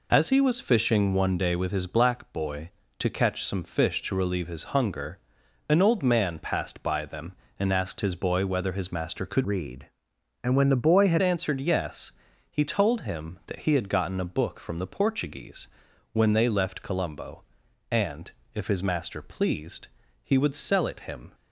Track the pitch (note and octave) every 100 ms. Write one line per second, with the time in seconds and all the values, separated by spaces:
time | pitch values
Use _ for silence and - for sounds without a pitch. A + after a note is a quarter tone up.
0 | _ B2 D#3+ C4+ C4+ - - A#2 - G#2+
1 | G2+ F#2+ F#2+ F2+ F2+ F2 F2+ G2 F2+ A2+
2 | B2 A#2+ - E2 D2+ D2 E2 _ _ _
3 | A2+ - A2+ - - G2 E2+ - A2+ -
4 | - F#2+ F#2 F2+ E2 E2 - C#3 A#2 C#2+
5 | D2 F#2 _ _ _ _ - D#3 G3+ A3+
6 | C3 A#2 F#2 E2 - E2+ D#2 - E2 D2+
7 | D2+ D2+ E2 - _ _ G2 F#2 F#2 -
8 | G2+ F2 F#2 F2+ G2 F#2 F#2 F#2+ F2 E2+
9 | E2 - F#2 - F2 G2 C#2+ C2 - _
10 | _ _ _ _ B2 C3 C#3 C3 D3+ F#3
11 | G3+ E3 F#3 F3 - C3+ D3 B2 D2+ -
12 | - _ _ _ _ - D3 - G#3 A#3+
13 | B2 D#2+ D#2 F2+ - - - C#3+ G2 F#2+
14 | E2+ F#2 F2+ C3+ G#2+ - - E2 F2+ -
15 | G#3 G#3+ D#2 C2 A1 - - _ _ _
16 | _ A2+ G#2+ G#2+ A#2 G2+ F#2+ - - F#2+
17 | F2 C#2 C#2 D2 _ _ _ _ _ A#2
18 | F#2 D2 F#2 - _ G#2 G2 F#2+ F#2 F2
19 | - - - - G3 F2 D#2 - - _
20 | _ _ _ C3 D3 C#3 - G3 A2+ -
21 | - C#2 D#2+ _ _